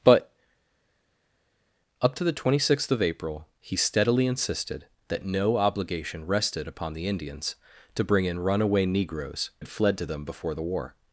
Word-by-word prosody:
But, - - +8 1.7
up 125 +1 +4
to 180 - -3
the 170 - +3
twenty 140 0 +2
sixth 145 -1 +3
of 125 -5 +2
April, 80 -2 -2
he - - -6
steadily 120 +4 +4
insisted 125 +1 -2 0.2
that - - -4
no 100 +4 +2
obligation 85 -6 -1
rested 105 +2 +1
upon 80 -1 -7
the 80 +4 -6
Indians 75 -6 -4 0.4
to - - +1
bring 100 -2 +3
in 90 -1 -2
runaway 100 +1 +3
negroes 90 -6 -2
had - - -14
fled 100 -2 +1
to - - -4
them 75 -1 -6
before - - -5
the 80 - -6
war. 90 +3 -4
95 Hz, 160 wpm, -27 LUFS, 80-110 Hz, 1.7 s, But